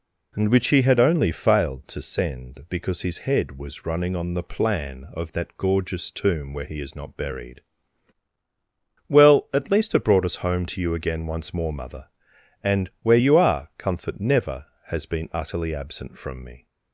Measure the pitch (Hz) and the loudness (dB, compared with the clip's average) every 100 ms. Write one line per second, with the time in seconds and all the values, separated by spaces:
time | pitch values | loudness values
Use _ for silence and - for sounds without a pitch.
0 | _ _ _ - 104 123 - 143 127 120 | _ _ _ -2 2 2 4 2 4 4
1 | 131 170 95 - - 107 80 65 - - | 4 4 0 2 2 4 2 -4 -8 -8
2 | - - 87 64 64 - 82 87 - 90 | -4 -2 -2 -4 -10 -16 -8 -6 -4 -4
3 | 92 - - 135 69 67 71 - 82 82 | -4 -4 -2 -2 -2 -8 -10 -8 -6 -2
4 | 90 90 87 87 - - 110 92 71 65 | -2 -2 -2 -4 -6 -2 -2 -2 -6 -10
5 | - - 85 87 80 - 95 98 90 90 | -10 -8 -6 -6 -8 -4 0 0 -2 -8
6 | - - 101 82 69 71 71 76 69 71 | -8 -2 -2 -2 -6 -8 -8 -8 -8 -10
7 | 71 - 73 65 62 60 _ _ _ _ | -14 -8 -6 -6 -12 -18 _ _ _ _
8 | _ _ _ _ _ _ _ _ _ _ | _ _ _ _ _ _ _ _ _ _
9 | _ 147 147 143 - 143 - 202 214 - | _ 8 10 8 2 -4 0 0 2 0
10 | - 95 90 - 90 90 87 - 85 82 | 4 4 4 -2 0 0 -2 -2 -2 -2
11 | 82 80 80 82 - 87 82 73 64 69 | -2 -4 -4 -6 -4 -4 -4 -6 -10 -12
12 | - _ _ _ _ _ 101 101 92 _ | -16 _ _ _ _ _ -2 0 -2 _
13 | 110 117 131 156 160 73 67 - 98 87 | 4 6 6 6 6 2 -6 -6 -4 -4
14 | - - 110 139 - 65 - _ - 82 | -6 -4 0 2 0 -10 -12 _ -6 -6
15 | - 80 80 80 78 85 82 76 71 - | -4 -6 -4 -6 -6 -4 -4 -4 -8 -10
16 | 67 - - 64 62 62 _ _ _ | -12 -10 -10 -10 -14 -18 _ _ _